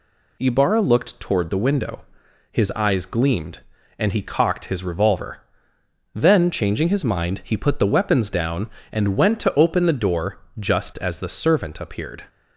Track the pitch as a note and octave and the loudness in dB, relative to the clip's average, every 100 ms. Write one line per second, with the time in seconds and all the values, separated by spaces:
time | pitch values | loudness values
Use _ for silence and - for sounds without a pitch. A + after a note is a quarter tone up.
0 | _ _ _ _ C3 B2 D3 A3 F3+ A#2+ | _ _ _ _ 0 2 2 2 4 2
1 | - - - F#2 E2 F#2+ A#2+ C#3+ - - | 0 -14 0 0 2 0 0 0 -4 -10
2 | - - _ _ _ - G2+ - G#2+ F#2+ | -16 -20 _ _ _ 0 0 0 0 0
3 | - A2 C#3 G2+ D#2 - - _ _ - | 0 0 2 0 -4 -14 -20 _ _ -4
4 | G#2+ G2+ - - A2 - - F2+ F2+ E2+ | -2 -2 -4 -2 0 0 -4 -4 -4 0
5 | G#2+ F#2 - - _ _ _ _ _ _ | 2 2 -4 -14 _ _ _ _ _ _
6 | _ G#2+ D3 G3+ F3 - G2+ G#2+ E3+ G3 | _ 2 4 6 4 0 0 0 0 0
7 | B2+ F2 E2+ F#2+ - A2 D3 - G2+ C#3+ | 0 0 -2 -4 -4 0 0 2 2 2
8 | G3 C#3 G#2 F2+ E2 E2+ A2 - - A2 | 2 0 0 -2 -2 -4 -6 -12 -8 -2
9 | G2+ G2 F#3 A3+ G3 - E3+ F#3 F3 C#3 | 0 2 2 2 0 2 2 4 0 0
10 | G#2 E2+ F2 - - - G2+ F2+ - - | 0 0 -4 -8 -18 -10 -2 -2 -2 -6
11 | F#2 F2 F2+ - E3 D#3+ D#2 - E2 - | -6 -4 -6 -2 0 0 -2 -10 -10 -10
12 | C#2+ - - _ _ | -10 -12 -20 _ _